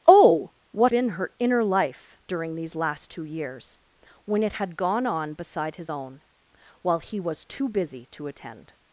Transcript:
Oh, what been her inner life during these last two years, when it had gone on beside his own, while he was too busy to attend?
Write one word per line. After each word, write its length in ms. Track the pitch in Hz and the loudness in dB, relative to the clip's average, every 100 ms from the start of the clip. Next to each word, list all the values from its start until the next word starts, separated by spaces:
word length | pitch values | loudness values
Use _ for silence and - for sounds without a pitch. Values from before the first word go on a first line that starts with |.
| - | 10
Oh, 440 | 392 262 165 - _ _ | 10 10 6 0 _ _
what 220 | 202 247 | 0 2
been 200 | 240 247 | 2 0
her 220 | 170 180 _ | -4 -6 _
inner 240 | 240 240 | 0 0
life 540 | 214 190 151 - - - - | 2 0 0 -4 -20 -20 -8
during 280 | 175 165 | -6 -6
these 200 | 160 165 | -6 -8
last 340 | 160 160 151 - | -4 -4 -4 -10
two 140 | - | -10
years, 540 | 156 160 139 131 - - _ _ - - | -10 -8 -8 -10 -14 -14 _ _ -20 -20
when 180 | - 208 | -2 0
it 100 | 214 | 0
had 220 | - 196 | -2 -8
gone 320 | 165 185 214 254 | -2 -2 0 -2
on 260 | 160 151 | -4 -6
beside 420 | 151 170 170 156 | -8 -8 -6 -6
his 160 | 156 165 | -8 -10
own, 320 | 147 131 139 _ _ _ _ - - | -8 -10 -16 _ _ _ _ -20 -6
while 180 | 180 165 | -2 -2
he 200 | - 214 | -2 -6
was 260 | 170 156 | -4 -6
too 240 | - - 269 | -10 -6 -4
busy 380 | 202 160 131 120 | -2 -4 -8 -16
to 160 | - 147 | -12 -12
attend? 460 | - 123 110 - _ _ | -12 -16 -16 -20 _ _